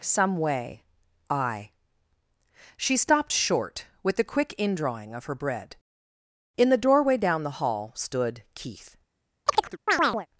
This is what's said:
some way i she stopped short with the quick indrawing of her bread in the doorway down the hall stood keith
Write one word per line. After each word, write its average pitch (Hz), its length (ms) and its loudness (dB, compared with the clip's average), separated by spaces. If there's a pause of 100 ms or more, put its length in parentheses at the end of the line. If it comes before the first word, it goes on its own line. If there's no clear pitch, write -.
some 190 360 0
way 135 460 -2 (460)
i 117 420 -2 (1040)
she - 220 0
stopped 302 380 2
short - 540 -2 (160)
with 190 140 0
the 226 80 2
quick - 320 -2
indrawing 139 580 -2
of 120 100 -8
her 147 100 -6
bread 127 420 -6 (800)
in 247 140 6
the 262 80 6
doorway 269 380 4
down 175 260 0
the 143 200 -6
hall 113 320 -2
stood 120 480 -4 (120)
keith - 420 -14 (1400)